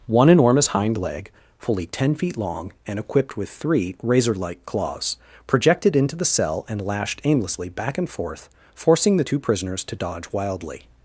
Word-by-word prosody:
One 120 Hz, +7 st, +6 dB
enormous 145 Hz, -4 st, +7 dB
hind 110 Hz, +1 st, 0 dB
leg, -, -, -7 dB, 0.3 s
fully 90 Hz, -, -3 dB
ten 135 Hz, -, -1 dB
feet 180 Hz, +1 st, -4 dB
long, 90 Hz, -3 st, -6 dB
and 105 Hz, -1 st, -6 dB
equipped 135 Hz, +5 st, -1 dB
with 100 Hz, -, -6 dB
three 145 Hz, -, -1 dB
razor 120 Hz, -1 st, +3 dB
like 90 Hz, -2 st, -8 dB
claws, -, -, -3 dB, 0.3 s
projected 160 Hz, -, +4 dB
into 140 Hz, +3 st, +2 dB
the 180 Hz, +2 st, -3 dB
cell -, -, +2 dB
and 105 Hz, -3 st, -6 dB
lashed 100 Hz, +1 st, -4 dB
aimlessly 125 Hz, -11 st, 0 dB
back 90 Hz, -, -6 dB
and -, -, -1 dB
forth, -, -, -9 dB, 0.2 s
forcing 165 Hz, +5 st, +4 dB
the 155 Hz, -, +2 dB
two 145 Hz, +1 st, -1 dB
prisoners 95 Hz, -7 st, -2 dB
to -, -, -8 dB
dodge 85 Hz, -2 st, -8 dB
wildly. 95 Hz, -5 st, -6 dB
115 Hz, 175 wpm, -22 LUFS, 95-145 Hz, 0.3 s, enormous